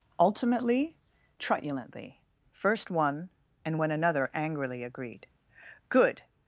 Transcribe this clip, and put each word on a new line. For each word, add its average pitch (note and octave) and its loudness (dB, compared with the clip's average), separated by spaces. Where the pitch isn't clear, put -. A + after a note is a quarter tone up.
Ultimately, A#3+ 2
truculently, - -4
first - 0
one D#3 0
and D#3 -2
when D#3 0
another D3+ 0
angrily C#3 -6
agreed. A#2+ -12
"Good!" A3 2